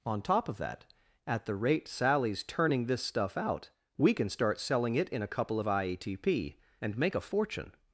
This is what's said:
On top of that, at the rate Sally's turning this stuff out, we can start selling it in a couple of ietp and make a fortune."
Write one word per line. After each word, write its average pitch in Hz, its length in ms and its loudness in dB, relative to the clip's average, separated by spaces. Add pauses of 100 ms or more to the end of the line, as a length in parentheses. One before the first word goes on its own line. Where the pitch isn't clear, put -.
On 107 160 -2
top 208 280 2
of 113 80 -6
that, - 340 -6 (360)
at 117 180 -2
the 107 100 -2
rate 127 320 2
Sally's 127 560 0
turning 139 440 2
this 123 160 0
stuff - 340 -2
out, 113 320 -2 (280)
we 170 160 6
can 113 160 0
start 107 300 0
selling 120 360 0
it 110 140 2
in 120 120 -2
a 104 60 -2
couple 110 320 -2
of 107 80 -2
ietp 98 920 0 (260)
and 107 160 -4
make 170 180 0
a 104 60 0
fortune." - 520 -4 (200)